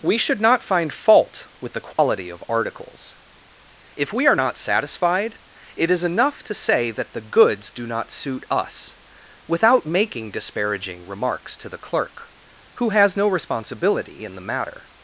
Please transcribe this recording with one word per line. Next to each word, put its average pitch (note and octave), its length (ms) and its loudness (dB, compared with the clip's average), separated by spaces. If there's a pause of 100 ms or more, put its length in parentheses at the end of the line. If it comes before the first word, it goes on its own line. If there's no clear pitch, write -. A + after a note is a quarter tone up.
We F#3 160 2
should A3+ 240 0
not A#3+ 220 4
find E3+ 280 0
fault - 560 4 (120)
with A#2+ 140 -8
the A2 80 -6
quality G#2 480 0
of F2 200 -12
articles. - 640 -4 (800)
If C#3+ 160 -4
we B3+ 140 -2
are C4 100 6
not C3 240 0
satisfied, F3 800 0 (360)
it E3 160 0
is F3 140 2
enough A3+ 380 0
to - 100 -10
say B2 380 0
that A2+ 200 -6
the A2+ 100 -8
goods G#2+ 480 4
do A#2+ 160 -8
not A#2 260 -4
suit C3 380 -6
us, - 460 -4 (500)
without A3 400 4
making D#3 460 -2
disparaging G2 760 -4
remarks G2+ 520 -6
to - 120 -14
the F2 80 -12
clerk, - 540 -6 (440)
who A#3+ 140 0
has G3+ 280 4
no G#3 100 2
responsibility C#3 960 -2
in F#2+ 120 -10
the F#2 60 -12
matter. A2+ 480 -6 (140)